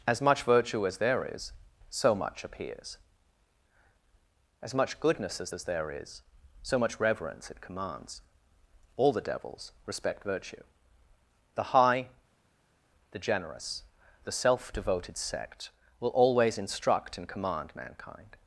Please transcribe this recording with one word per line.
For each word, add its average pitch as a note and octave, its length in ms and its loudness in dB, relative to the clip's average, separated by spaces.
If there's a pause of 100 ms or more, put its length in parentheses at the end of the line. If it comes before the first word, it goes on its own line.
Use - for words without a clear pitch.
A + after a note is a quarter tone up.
As A#2+ 140 0
much C#3 200 6
virtue A#2+ 460 4
as F#2 100 -4
there A2+ 340 0
is, - 200 -12 (400)
so A#2 240 4
much - 280 -6
appears; - 540 -12 (1700)
as A#2+ 100 -10
much C3 260 0
goodness C#3 400 0
as F#2 120 -8
as F2+ 120 -8
there D#2+ 280 -2
is, - 300 -12 (400)
so - 160 0
much A#2 220 0
reverence G#2 500 -2
it - 120 -14
commands. F2+ 600 -8 (720)
All C#3 160 6
the G#2+ 160 -2
devils - 440 -8 (160)
respect - 360 -4
virtue. F#2+ 380 -6 (960)
The G#2+ 80 -2
high, B2+ 460 6 (1000)
the - 80 -12
generous, F2+ 640 -4 (420)
the G#2+ 80 -8
self - 400 2
devoted F#2 460 -2
sect - 540 -8 (280)
will A#2+ 140 -2
always B2 440 6
instruct - 600 0
and F2+ 100 -10
command F2 460 -4
mankind. - 640 -16 (100)